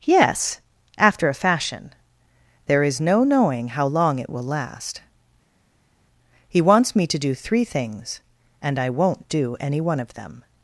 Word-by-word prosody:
"Yes; 365 +4 +3 0.4
after 210 -7 +4
a - - -1
fashion. 170 +1 -2 0.7
There 140 0 +3
is 140 -3 0
no 190 +9 +3
knowing 215 - +2
how 140 +3 -1
long 155 -2 +1
it 120 - -9
will 125 - -8
last. 140 -1 -7 1.5
He 175 - +2
wants 210 +8 +5
me 200 -6 +2
to 160 - -1
do 140 -2 -2
three 225 - -1
things, 115 - -7 0.4
and 140 -2 -3
I 130 0 -1
won't 175 +7 -1
do 130 -6 -2
any 145 +2 -3
one 165 -4 -2
of 120 - -10
them." - - -17
145 Hz, 160 wpm, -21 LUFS, 130-185 Hz, 1.5 s, wants